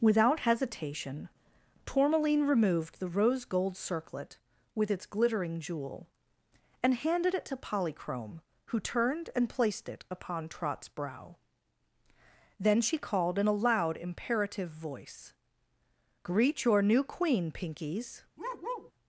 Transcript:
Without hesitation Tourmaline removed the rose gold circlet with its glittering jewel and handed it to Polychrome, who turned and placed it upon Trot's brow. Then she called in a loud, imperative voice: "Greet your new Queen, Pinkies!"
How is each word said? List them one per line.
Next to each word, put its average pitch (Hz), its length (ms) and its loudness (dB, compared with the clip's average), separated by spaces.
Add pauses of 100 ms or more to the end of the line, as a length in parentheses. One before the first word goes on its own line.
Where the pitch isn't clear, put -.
Without 226 400 6
hesitation 151 880 -2 (560)
Tourmaline 302 640 4
removed 196 520 2
the 185 80 -2
rose 226 380 2
gold 185 320 0
circlet - 600 -6 (340)
with 214 160 0
its 190 160 -2
glittering 196 540 0
jewel 151 480 -6 (720)
and 254 140 4
handed 349 400 0
it - 100 -4
to 262 120 -6
Polychrome, 156 840 -4 (240)
who 226 140 -2
turned 262 560 0
and 247 140 2
placed - 380 0
it 110 220 -10
upon 165 400 -6
Trot's - 400 -4
brow. 139 460 -8 (1200)
Then 208 200 4
she 233 180 0
called 180 420 0
in 202 80 2
a 208 120 0
loud, 202 380 0
imperative 202 720 -4
voice: 156 640 -12 (920)
"Greet 226 400 0
your 214 180 4
new 220 220 4
Queen, 233 480 0
Pinkies!" 165 720 -8 (840)